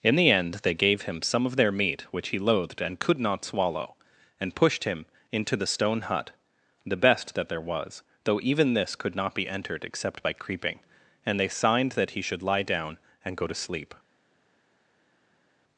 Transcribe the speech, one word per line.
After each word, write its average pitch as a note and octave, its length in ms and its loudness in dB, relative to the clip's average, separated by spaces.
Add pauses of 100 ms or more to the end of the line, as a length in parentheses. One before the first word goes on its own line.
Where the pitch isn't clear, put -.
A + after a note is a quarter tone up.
In A2+ 120 6
the E3 160 6
end F2+ 320 2
they F2+ 100 2
gave G2+ 300 2
him E2 180 -4
some B2 240 0
of B2+ 100 -2
their A2+ 160 4
meat, G2 400 -2
which F2+ 180 -4
he G#2 100 -4
loathed G2 420 0
and F2 180 -4
could E3 200 0
not G#2 260 -2
swallow: F2 520 -2 (420)
and F#2 160 -4
pushed - 300 2
him E2+ 200 -4 (260)
into A2 240 0
the G2 120 -2
stone A2 340 0
hut, - 300 -4 (520)
the G2 140 -4
best B2 380 4
that F2+ 140 -2
there E2+ 120 -4
was, E2 400 -6 (220)
though G#2+ 160 2
even C#3 340 2
this G2+ 220 0
could F#2+ 200 -4
not F#2+ 200 -2
be F#2+ 120 -2
entered F#2+ 380 -6
except - 380 -8
by D#2 100 0
creeping: E2+ 480 -6 (460)
and G2+ 120 0
they G2 120 2
signed A#2+ 420 2
that G2 200 0
he G2 100 -4
should F2+ 200 -4
lie G2 220 0
down E2 340 -2 (280)
and F#2 100 -4
go E2+ 100 -2
to E2+ 80 -4
sleep. D#2+ 400 -6 (1800)